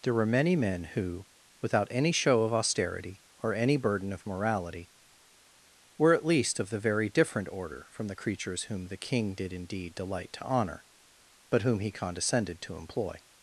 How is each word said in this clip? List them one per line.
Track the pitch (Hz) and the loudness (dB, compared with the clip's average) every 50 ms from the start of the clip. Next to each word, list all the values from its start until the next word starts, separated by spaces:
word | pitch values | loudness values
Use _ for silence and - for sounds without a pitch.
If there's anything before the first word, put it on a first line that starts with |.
| - | 2
There | 127 120 | 2 4
were | 113 110 | 4 4
many | 110 117 131 147 170 185 | 4 4 4 4 4 4
men | 165 117 98 92 87 85 | 4 2 2 0 -2 -4
who, | 80 - 117 95 90 87 90 95 - - _ _ _ - - | -4 -2 -2 -2 -2 -4 -6 -10 -16 -20 _ _ _ -12 -6
without | - 113 - 107 101 - | -2 2 2 2 2 2
any | 117 123 143 170 | 0 2 2 2
show | 165 - - 147 127 113 113 | 2 2 4 6 6 6 6
of | 110 117 | 4 2
austerity | 113 110 - - - 92 87 90 90 92 92 98 - _ - - - - | 2 2 2 0 0 0 0 -2 -6 -8 -10 -12 -14 _ -20 -12 -4 -2
or | 110 101 | -2 0
any | 107 117 131 147 | 2 2 2 2
burden | 143 120 107 101 98 95 98 | 2 2 0 0 0 -2 -4
of | 98 90 - | -6 -6 -6
morality, | 107 95 92 104 110 110 98 87 85 80 85 87 - - - - - - _ - _ - _ - - - - - - - _ _ - - | -6 -4 -2 0 0 0 0 -2 -6 -8 -12 -14 -14 -20 -20 -20 -20 -20 _ -20 _ -20 _ -20 -20 -20 -20 -20 -20 -20 _ _ -20 0
were | - 151 160 165 | 4 6 6 6
at | 151 151 | 6 4
least | 160 170 139 113 - - - | 2 4 4 4 2 0 -2
of | 104 90 | -2 -4
the | 113 104 | -4 0
very | 104 113 104 107 107 101 | 0 2 2 2 0 2
different | - 160 160 - - 110 95 - | 4 2 2 4 2 -4 -4 -4
order | - 95 90 80 69 62 - - | -6 -6 -8 -8 -8 -12 -14 -14
from | - - 110 | -10 -8 -6
the | 101 95 | -6 -6
creatures | - - 113 98 - - 98 92 87 - | -4 -4 -4 -4 -4 -6 -6 -6 -8 -6
whom | - 113 92 90 | -6 -6 -6 -6
the | 92 98 | -8 -10
King | - - - 139 120 110 101 95 | -10 -6 -2 -2 0 0 -2 -2
did | 98 95 90 92 | -4 -6 -6 -6
indeed | 90 90 - - 95 90 87 - | -10 -8 -8 -8 -8 -8 -8 -8
delight | - 95 92 98 90 - - - | -8 -6 -4 -4 -6 -6 -10 -12
to | - - | -12 -4
honor, | 120 131 123 107 85 78 - - _ _ - _ _ _ _ - _ - _ _ _ | 0 0 0 0 0 -4 -10 -16 _ _ -20 _ _ _ _ -20 _ -20 _ _ _
but | - 117 101 | 0 2 4
whom | 131 117 98 | 2 0 2
he | 101 107 | -2 -4
condescended | - - 104 90 87 87 - - - 123 104 90 87 - | -4 -4 -6 -6 -4 -4 -2 0 0 0 0 -2 -6 -10
to | - - 90 | -10 -12 -10
employ. | 80 82 - - 127 104 - - - - - - - | -12 -12 -6 -4 -4 -4 -4 -6 -10 -16 -20 -20 -20